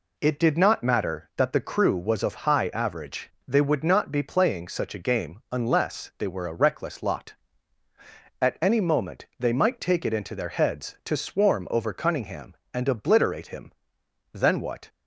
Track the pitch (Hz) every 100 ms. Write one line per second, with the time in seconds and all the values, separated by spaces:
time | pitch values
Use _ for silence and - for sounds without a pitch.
0 | _ _ 147 147 165 151 196 - 123 120
1 | 87 78 - - 127 - - - 190 92
2 | 95 110 107 - - 143 95 110 117 82
3 | 73 - - _ - 135 143 147 160 190
4 | - 147 139 180 180 92 87 - 104 95
5 | 104 120 76 90 _ 127 117 170 87 -
6 | - _ 101 92 87 85 143 - 80 -
7 | 104 82 - - _ _ _ _ _ _
8 | - - - _ 127 - 180 226 175 147
9 | 92 67 - _ 123 120 202 - - 180
10 | 117 107 98 95 87 - 143 76 - -
11 | - 147 - 196 202 107 90 117 107 95
12 | 165 160 95 80 62 - _ 127 127 117
13 | 156 208 120 80 - 76 - _ _ _
14 | _ _ _ 95 131 180 78 58 - _